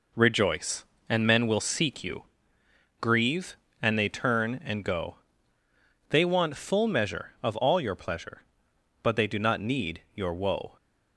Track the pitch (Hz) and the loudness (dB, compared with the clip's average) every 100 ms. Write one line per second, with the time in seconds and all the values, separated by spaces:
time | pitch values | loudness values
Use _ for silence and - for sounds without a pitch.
0 | _ - 117 113 95 78 - - - _ | _ 4 4 6 2 0 -6 -10 -12 _
1 | - 113 110 113 117 104 - - 160 - | -2 2 4 4 4 0 -2 -2 -2 -2
2 | - - - _ _ _ _ _ _ _ | -10 -10 -14 _ _ _ _ _ _ _
3 | 113 117 117 170 185 - _ _ 113 110 | 2 2 2 -2 -8 -18 _ _ 0 2
4 | 104 - 131 117 113 127 - 104 98 85 | 0 0 0 0 -2 -6 -6 -6 -2 -4
5 | 85 - _ _ _ _ _ _ _ _ | -4 -12 _ _ _ _ _ _ _ _
6 | _ 143 175 180 165 143 - 196 226 143 | _ 0 2 0 -2 -4 -2 0 2 0
7 | 104 87 - _ 120 107 131 180 117 90 | 0 -4 -12 _ -4 0 0 0 -2 -6
8 | - 85 - - _ _ _ _ _ _ | -6 -6 -8 -18 _ _ _ _ _ _
9 | 117 110 107 107 110 98 104 139 85 85 | 0 2 0 2 0 0 -2 -2 -4 -8
10 | _ - 92 85 98 87 - _ _ _ | _ -6 -4 -2 -2 -2 -6 _ _ _
11 | _ | _